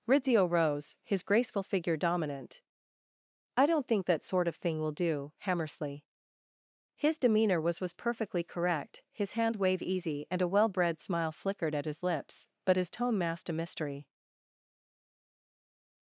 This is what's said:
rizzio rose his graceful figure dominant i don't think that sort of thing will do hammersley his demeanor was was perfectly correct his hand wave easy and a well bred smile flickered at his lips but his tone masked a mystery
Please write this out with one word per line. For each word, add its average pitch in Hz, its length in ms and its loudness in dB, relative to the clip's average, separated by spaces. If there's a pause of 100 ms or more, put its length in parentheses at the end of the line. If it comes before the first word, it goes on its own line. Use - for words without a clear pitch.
rizzio 240 420 4
rose 160 540 2
his 196 180 -2
graceful 214 400 0
figure 180 340 0
dominant 160 680 -2 (920)
i 269 120 4
don't 311 200 0
think 208 200 2
that 165 180 0
sort 180 240 0
of 160 80 -4
thing 160 240 -2
will 156 120 0
do 151 460 -2
hammersley 156 680 -4 (880)
his 311 240 0
demeanor 214 420 4
was 165 220 0
was 180 100 -4
perfectly 226 500 -4
correct 170 680 -4
his - 220 -6
hand 226 240 0
wave 185 260 0
easy 165 480 -4
and 180 100 -2
a 180 80 2
well 202 200 4
bred 175 320 0
smile 165 320 -2
flickered 170 420 -4
at 147 120 -2
his 151 180 -6
lips - 440 -4 (160)
but 185 120 4
his 185 160 -2
tone 233 260 -2
masked 170 320 -4
a 160 40 -2
mystery 151 540 -6 (2000)